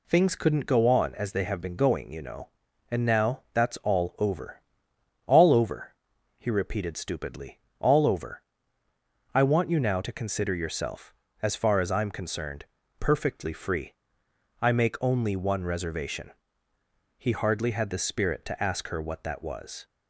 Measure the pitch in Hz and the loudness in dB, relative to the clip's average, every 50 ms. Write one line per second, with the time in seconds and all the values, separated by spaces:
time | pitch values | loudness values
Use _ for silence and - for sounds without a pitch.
0 | _ _ - 170 185 185 - - - 156 151 151 - - 135 117 113 120 127 117 | _ _ 2 4 4 2 0 0 0 2 2 2 0 2 4 4 6 6 4 4
1 | 82 67 64 - 104 98 - 98 92 92 101 90 82 92 87 - 135 135 107 73 | 2 0 -2 -6 -6 -4 -2 -4 -2 -2 -4 -4 -4 -8 0 2 4 4 4 2
2 | 57 55 71 80 71 62 57 69 - _ _ _ _ _ _ _ _ _ 120 120 | -2 -8 -10 -10 -10 -10 -10 -10 -12 _ _ _ _ _ _ _ _ _ -2 0
3 | 120 117 113 110 107 113 131 - _ _ _ 117 117 - - - _ 107 98 90 | 2 2 4 4 4 2 0 -4 _ _ _ 0 0 0 -2 -4 _ 0 2 2
4 | 87 87 _ - 104 104 92 78 62 - - _ _ _ _ _ _ _ _ _ | 0 -2 _ 0 0 0 0 -4 -8 -14 -14 _ _ _ _ _ _ _ _ _
5 | _ _ _ _ _ - 131 151 180 170 131 117 117 95 65 57 - - _ _ | _ _ _ _ _ 4 6 8 8 8 6 4 4 2 -4 -10 -12 -18 _ _
6 | _ _ _ _ _ _ _ _ - 123 110 101 92 - - 107 87 85 78 - | _ _ _ _ _ _ _ _ -4 -2 0 0 -2 0 -4 -4 -4 -4 -6 -8
7 | - - 90 78 - 69 65 65 69 67 - _ _ _ _ _ - 123 139 156 | -6 -6 -6 -6 -6 -8 -8 -10 -14 -14 -16 _ _ _ _ _ 2 4 4 4
8 | 151 123 98 82 - - - - _ _ _ _ _ _ _ _ _ _ _ _ | 4 2 0 0 -4 -10 -14 -16 _ _ _ _ _ _ _ _ _ _ _ _
9 | _ _ _ _ _ _ _ 131 139 135 147 165 180 - 170 156 127 107 95 92 | _ _ _ _ _ _ _ 2 4 4 4 2 2 2 0 2 2 2 0 0
10 | 92 - - - 117 104 - - 101 101 92 85 82 78 - - - 58 50 - | -2 -4 -8 -8 -8 -6 -4 -2 -2 -2 0 -2 -2 -4 -4 -4 -6 -6 -6 -10
11 | - - _ _ _ _ _ _ - 107 - - - 110 104 95 92 92 95 101 | -16 -20 _ _ _ _ _ _ -4 -4 -2 0 2 2 4 4 2 2 0 -2
12 | 110 104 - - 92 - - - 76 73 71 69 - _ _ _ _ _ _ _ | -2 -4 -6 -8 -8 -8 -8 -8 -6 -8 -8 -12 -14 _ _ _ _ _ _ _
13 | - - 151 - - 139 - _ - 80 - - - - 92 78 65 - _ _ | 2 2 2 2 0 -4 -4 _ -8 -8 -8 -6 -2 -2 -2 -2 -2 -10 _ _
14 | _ _ _ _ _ _ _ _ _ _ _ _ 120 120 120 120 117 113 - - | _ _ _ _ _ _ _ _ _ _ _ _ 0 0 2 2 2 0 0 -2
15 | - 127 131 127 117 104 98 95 90 98 98 95 90 87 87 87 90 82 80 82 | -2 0 0 0 0 0 -2 0 0 -2 -2 0 -2 -4 -4 -2 -4 -4 -4 -4
16 | 71 69 - - - - - _ _ _ _ _ _ _ _ _ _ _ _ _ | -6 -6 -8 -10 -10 -14 -20 _ _ _ _ _ _ _ _ _ _ _ _ _
17 | _ _ _ _ - 127 110 - - 107 110 104 113 120 110 113 110 101 98 92 | _ _ _ _ -2 -2 -2 0 0 0 0 0 0 -2 -2 -2 -4 -4 -4 -4
18 | - - - - 101 90 73 - _ - - - 101 98 87 - - - 90 80 | -4 -4 -2 -2 -2 -2 -2 -4 _ -8 -4 -2 -2 -2 -2 -4 -6 -6 -6 -6
19 | 78 80 80 - - 80 71 67 80 78 64 53 - - - - - _ _ _ | -4 -6 -8 -8 -6 -8 -8 -6 -8 -8 -8 -8 -12 -14 -16 -16 -18 _ _ _
20 | _ | _